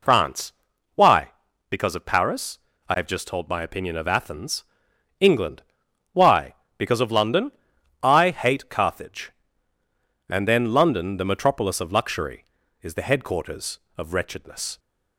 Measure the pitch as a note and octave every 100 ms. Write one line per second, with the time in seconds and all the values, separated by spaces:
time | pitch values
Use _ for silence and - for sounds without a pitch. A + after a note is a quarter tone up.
0 | - A#2 D2 - - _ _ _ _ -
1 | G3 F#2 C2+ _ _ _ _ G2+ G2+ E2+
2 | - F#2 G2+ F3 - - _ _ _ F2+
3 | F2 - - F2+ E2 F2 E2 F#2+ F#2 E2
4 | E2 F2+ - D#2 G#2+ - _ _ _ _
5 | _ _ G3 C#3 E2 - _ _ _ _
6 | _ F3+ F3+ F2 C2+ _ _ _ G#2 A#2
7 | A#2+ A2 G#2+ D#3+ C#4 _ _ _ _ _
8 | C3 D3 F3+ - - C3+ - - F#2 -
9 | - - - _ _ _ _ _ _ _
10 | _ _ - F#2 G2+ A#2 A#2+ B2 E3+ G2+
11 | F2+ F#2+ F#2 G2 C#3+ - G2 - E2+ G#2+
12 | - - D2 A#1 _ _ _ _ E2 E2+
13 | F2+ C#3 - F2 D#2 D#2 - - _ -
14 | E2 F2+ - - - - - - _ _
15 | _